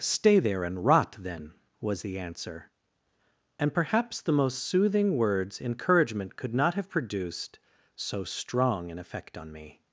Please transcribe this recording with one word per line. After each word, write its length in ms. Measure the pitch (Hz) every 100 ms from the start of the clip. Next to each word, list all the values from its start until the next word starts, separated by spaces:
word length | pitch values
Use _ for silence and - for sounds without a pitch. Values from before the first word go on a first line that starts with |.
'Stay 380 | - - 214 208
there 240 | 117 95
and 200 | 90 92
rot, 320 | 104 156 104 -
then,' 320 | 90 82 76 _ _ _
was 240 | 107 98
the 180 | 104 95
answer; 500 | 87 82 87 82 - _ _ _ _ _ _ _ _ -
and 140 | 147
perhaps 480 | 160 156 220 240 -
the 100 | -
most 280 | 147 131 131
soothing 580 | - 185 202 208 202 139
words 420 | 110 98 95 -
encouragement 800 | 127 120 - 180 131 107 95 -
could 160 | 120
not 220 | 120 151
have 160 | 180 185
produced 680 | 165 110 101 90 - - - _ _ _
so 280 | - - 101
strong 680 | 95 - - 123 127 98 87
an 80 | 85
effect 400 | 87 98 - -
on 160 | 78
me. 280 | 78 76 - _